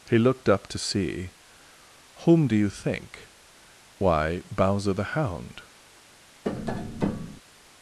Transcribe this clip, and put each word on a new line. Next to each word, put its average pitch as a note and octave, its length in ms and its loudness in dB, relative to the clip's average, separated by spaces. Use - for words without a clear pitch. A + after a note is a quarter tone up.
He A#2+ 80 4
looked A#2+ 320 2
up G2 180 2
to - 120 -8
see, F2+ 520 -4
whom E3 220 6
do A2 80 2
you G#2 140 4
think? - 600 -8
Why, E2 420 2
Bowser G2 420 0
the G2 200 -4
Hound! F#2 480 -6